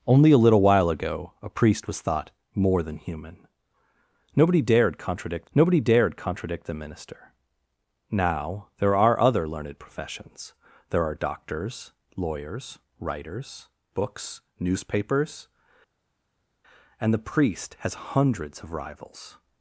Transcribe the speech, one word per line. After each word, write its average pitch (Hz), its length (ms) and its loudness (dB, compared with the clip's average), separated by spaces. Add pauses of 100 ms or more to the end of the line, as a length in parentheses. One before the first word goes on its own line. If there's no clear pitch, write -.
Only 143 240 8
a 143 60 8
little 113 260 8
while 98 260 6
ago 80 440 -6 (100)
a 104 60 -12
priest - 380 2
was - 140 -10
thought 76 320 -4 (240)
more 95 260 2
than 78 160 -8
human. 80 480 -14 (880)
Nobody 165 280 4
dared 113 360 2
contradict 85 540 -8
nobody 165 280 4
dared 113 360 2
contradict 87 520 -8
the 80 80 -8
minister. - 580 -16 (760)
Now 87 580 -4 (100)
there 101 160 2
are 104 240 2
other 107 300 0
learned 73 300 -10
professions. - 720 -16 (380)
There 85 120 0
are 78 120 -4
doctors, 80 760 -8 (240)
lawyers, 80 640 -8 (200)
writers, 78 680 -12 (260)
books, - 460 -8 (180)
newspapers, 104 920 -4 (1500)
and 110 140 2
the 110 40 -2
priest - 600 -2
has - 160 -6
hundreds 117 680 -2
of 82 120 -12
rivals. - 680 -14 (220)